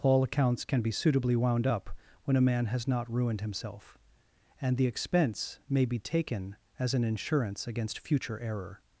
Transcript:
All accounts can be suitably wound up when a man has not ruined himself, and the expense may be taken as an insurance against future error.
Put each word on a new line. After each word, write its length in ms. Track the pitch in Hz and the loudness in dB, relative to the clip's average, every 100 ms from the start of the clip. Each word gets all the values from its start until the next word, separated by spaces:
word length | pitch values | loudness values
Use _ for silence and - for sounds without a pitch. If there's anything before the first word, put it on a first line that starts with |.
All 220 | 135 131 | 6 4
accounts 420 | 131 - 127 123 | 4 2 2 2
can 160 | - 131 | 0 0
be 100 | 110 | 0
suitably 440 | - 165 135 123 | 2 2 2 2
wound 320 | 120 123 120 123 | 2 2 2 0
up 220 | 107 - - - - | -2 -4 -10 -12 -10
when 100 | - | 0
a 60 | 131 | 4
man 260 | 127 123 117 | 4 2 -2
has 200 | 123 123 | -2 -2
not 240 | 123 117 | -2 -2
ruined 300 | 120 120 107 | -2 0 -2
himself, 560 | 107 101 107 101 - - _ _ _ _ _ _ | -4 -6 -10 -12 -18 -20 _ _ _ _ _ _
and 180 | 131 123 | -2 2
the 100 | 127 | 0
expense 720 | - - 180 139 107 - - - | -2 0 2 2 0 -10 -12 -2
may 160 | 139 | 0
be 140 | 123 117 | 2 -2
taken 560 | - 165 160 107 92 101 _ - | -2 -2 -2 -4 -6 -12 _ -6
as 140 | 127 | -2
an 100 | 127 | 2
insurance 640 | 117 110 - 151 110 98 - | 2 0 0 0 0 -4 -6
against 320 | 113 110 - | -4 -4 -6
future 400 | - 143 - 107 | 0 0 0 -6
error. 420 | 117 107 90 90 _ _ | -4 -6 -8 -14 _ _